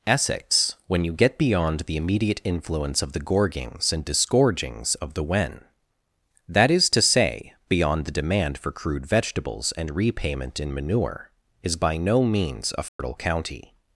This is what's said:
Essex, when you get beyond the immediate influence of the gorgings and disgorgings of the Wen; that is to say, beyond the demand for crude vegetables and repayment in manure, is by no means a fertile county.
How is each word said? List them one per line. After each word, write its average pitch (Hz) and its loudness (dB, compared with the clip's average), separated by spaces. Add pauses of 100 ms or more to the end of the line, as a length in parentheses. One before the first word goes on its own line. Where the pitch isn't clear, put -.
Essex, - 0 (120)
when 87 2
you 82 -4
get 117 4
beyond 85 2
the 80 -4
immediate 101 0
influence 78 -2
of 69 -6
the 78 -2
gorgings 85 0
and 78 -2
disgorgings 82 0
of 71 -10
the 80 -4
Wen; 82 -2 (880)
that 104 6
is 180 4
to - 4
say, 71 2 (160)
beyond 78 2
the 73 -8
demand 78 0
for - -6
crude 71 -4
vegetables - -2
and 76 -4
repayment 73 -2
in 73 -4
manure, 73 -2 (320)
is 85 -2
by 80 0
no 104 2
means 95 0
a - -6
fertile - -8
county. - -6 (200)